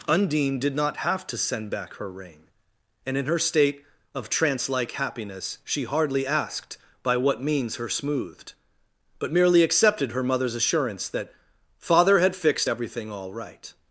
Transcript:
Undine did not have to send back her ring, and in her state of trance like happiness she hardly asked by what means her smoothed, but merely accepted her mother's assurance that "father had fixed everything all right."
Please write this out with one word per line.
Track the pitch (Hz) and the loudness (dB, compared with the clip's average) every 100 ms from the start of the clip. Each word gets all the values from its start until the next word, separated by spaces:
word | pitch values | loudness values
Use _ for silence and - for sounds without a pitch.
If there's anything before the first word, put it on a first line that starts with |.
| - | 2
Undine | 170 196 151 139 135 | 2 2 0 0 0
did | 143 | -2
not | 139 147 151 | -2 -4 -2
have | 143 185 - | -4 -4 -6
to | 110 | -6
send | - 117 107 | -4 -4 -6
back | 104 92 | -8 -8
her | - 101 | -10 -10
ring, | 92 92 76 _ _ _ _ _ _ | -10 -16 -18 _ _ _ _ _ _
and | - 135 | -6 -4
in | 135 | -2
her | 165 | -2
state | - 160 143 139 _ _ _ | 2 4 2 0 _ _ _
of | 139 107 | -10 -6
trance | - 156 131 - | 0 0 0 -2
like | 127 120 | -2 -4
happiness | - 135 117 104 95 - - | -4 -6 -4 -8 -8 -10 -12
she | - 147 | -6 -6
hardly | 113 147 151 135 131 | -2 -2 0 -2 0
asked | 147 120 - - - _ _ | -2 -2 -10 -12 -20 _ _
by | 127 123 | -2 2
what | 135 117 | 2 0
means | 139 147 117 - | 0 -2 -2 -6
her | 117 | -6
smoothed, | - 143 143 95 - - - _ _ _ _ _ _ | -4 -2 -4 -4 -10 -20 -20 _ _ _ _ _ _
but | 139 | 0
merely | 170 180 175 | 4 6 6
accepted | 165 - 214 208 127 | 6 6 4 4 -2
her | 117 | 0
mother's | 127 131 127 113 | 0 2 0 0
assurance | - 165 127 98 - | 0 0 0 -4 -6
that | 117 101 _ _ _ _ _ | -6 -6 _ _ _ _ _
"father | - 165 180 196 | 4 6 6 6
had | 185 | 4
fixed | 190 156 135 - | 4 0 2 -2
everything | 117 120 120 107 | -2 -4 -6 -6
all | 101 95 | -8 -8
right." | 107 98 98 - _ _ | -10 -12 -14 -20 _ _